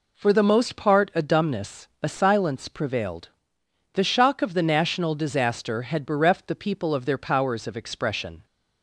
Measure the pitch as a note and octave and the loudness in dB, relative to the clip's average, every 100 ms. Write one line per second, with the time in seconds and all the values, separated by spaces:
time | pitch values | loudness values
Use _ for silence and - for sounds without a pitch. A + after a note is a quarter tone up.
0 | _ _ G#3 G#3 G3+ G#3+ B3+ - G#3+ G3 | _ _ 2 4 4 4 2 -2 4 4
1 | G3+ E3 D3 D#3+ D#3+ A2 G#2 - - _ | 4 -2 0 2 2 -4 -8 -14 -20 _
2 | D#3 - F#3+ G#3 F3 C3 - - D3 B2 | -8 0 2 4 2 -4 -10 -6 -4 -2
3 | G2+ E2+ - _ _ _ _ _ _ - | -4 -8 -16 _ _ _ _ _ _ -4
4 | F#3+ - B3+ C4+ B3 F3 D#3+ D3+ E3 - | -2 4 2 2 -2 0 2 2 0 -2
5 | E3+ D3+ D3+ C#3 A#2+ A#2 - A2+ A#2+ D#3+ | -4 -2 -2 0 0 -2 -6 -6 -4 -6
6 | C3+ D3 D#3+ F#3 - D#3+ G#3+ G3 E3 C#3+ | -4 2 4 2 -2 -6 -4 -4 -2 -2
7 | B2+ C3+ - C3+ C3+ A#2 A#2 F#2+ - - | -2 -4 0 0 0 -2 -6 -10 -12 -4
8 | A#2+ G#2 F2+ E2 _ _ _ _ | -4 -4 -10 -14 _ _ _ _